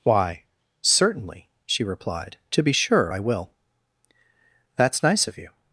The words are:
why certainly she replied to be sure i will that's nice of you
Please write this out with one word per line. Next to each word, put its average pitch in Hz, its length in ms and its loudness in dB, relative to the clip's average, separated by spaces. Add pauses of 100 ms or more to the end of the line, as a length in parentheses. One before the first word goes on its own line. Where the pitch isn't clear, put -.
why 95 420 2 (360)
certainly 110 680 0 (160)
she - 160 -2
replied 92 540 -8 (140)
to 156 120 2
be 147 80 2
sure 135 420 0
i 95 80 -6
will 101 320 -4 (1300)
that's 127 260 2
nice 131 240 2
of 110 100 -12
you - 140 -18 (220)